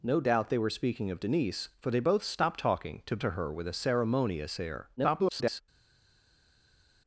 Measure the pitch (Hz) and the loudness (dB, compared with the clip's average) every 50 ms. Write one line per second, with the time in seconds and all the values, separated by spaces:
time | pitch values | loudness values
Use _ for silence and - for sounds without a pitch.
0 | - 117 135 165 139 123 117 113 107 - 135 120 110 110 - - - 123 117 - | 2 4 2 4 4 4 4 4 4 2 0 2 2 0 0 0 0 -2 0 0
1 | 107 95 90 - - 101 143 175 135 92 85 - - - _ _ - 131 117 123 | -2 -4 -2 -2 0 0 2 2 2 0 -2 -6 -10 -10 _ _ -4 0 0 2
2 | 120 160 196 208 - - - - - 165 - - - 123 95 - - 82 82 98 | 4 4 2 2 0 -4 -2 0 -2 -2 -2 0 0 0 0 0 -2 -10 -10 -10
3 | - - 120 101 - 107 85 92 85 73 76 85 82 87 85 - - 135 123 120 | -6 -6 -4 -2 -2 -2 -2 -2 -4 -4 -4 -4 -6 -6 -6 -2 0 2 2 2
4 | 117 110 120 135 131 107 87 76 76 76 - - 90 82 73 60 - _ _ - | 2 2 2 2 2 0 -2 -4 -6 -6 -6 -6 -6 -6 -6 -8 -10 _ _ 0
5 | 135 143 156 - 196 185 - - 123 113 - - _ _ _ _ _ _ _ _ | 0 0 2 2 0 0 0 0 -2 -2 -2 -4 _ _ _ _ _ _ _ _
6 | _ _ _ _ _ _ _ _ _ _ _ _ _ _ _ _ _ _ _ _ | _ _ _ _ _ _ _ _ _ _ _ _ _ _ _ _ _ _ _ _
7 | _ | _